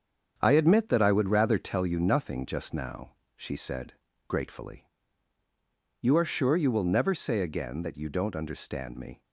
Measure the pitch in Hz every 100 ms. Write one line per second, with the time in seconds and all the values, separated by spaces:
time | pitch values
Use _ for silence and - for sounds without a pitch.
0 | _ _ _ _ 110 147 156 214 220 117
1 | 104 101 95 104 110 104 - 98 90 85
2 | 87 139 - 65 67 76 - 78 64 -
3 | - _ _ _ - 71 - 65 62 _
4 | _ _ _ 80 65 - 50 55 _ _
5 | _ _ _ _ _ _ _ _ _ _
6 | 120 160 165 - 127 170 143 110 90 104
7 | 147 185 - 110 87 80 64 71 85 73
8 | 76 90 104 80 78 71 - 69 64 62
9 | 64 - _